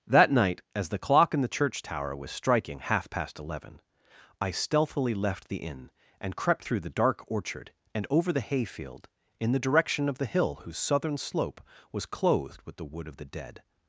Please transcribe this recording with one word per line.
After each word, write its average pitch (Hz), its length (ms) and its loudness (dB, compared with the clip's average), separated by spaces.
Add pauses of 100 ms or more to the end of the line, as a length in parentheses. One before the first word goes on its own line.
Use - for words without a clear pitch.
That 143 240 8
night, 110 300 4 (140)
as 101 140 -2
the 104 100 -2
clock 151 340 4
in 147 80 2
the 123 60 0
church - 340 -2
tower 71 340 -6
was 69 160 -8
striking 107 480 0
half - 320 -2
past - 260 -4
eleven, 76 440 -8 (600)
I 98 80 0
stealthily 139 640 0
left 98 340 -2
the 98 100 -6
inn 67 340 -8 (280)
and 95 160 -4
crept - 300 0
through 110 200 -2
the 80 100 -6
dark 117 380 0
orchard - 440 -6 (220)
and 104 160 -2
over 170 220 2
the 139 80 0
hayfield 104 680 -4 (300)
in 117 140 2
the 131 80 2
direction 143 480 2
of 131 100 -4
the 135 80 0
hill 151 360 2
whose 165 160 -8
southern 147 380 0
slope 135 440 -4 (320)
was 104 140 -4
clothed 113 580 0
with - 120 -14
the 82 80 -8
Wood 76 220 -8
of 71 120 -12
the 76 60 -10
Dead. 69 380 -10 (260)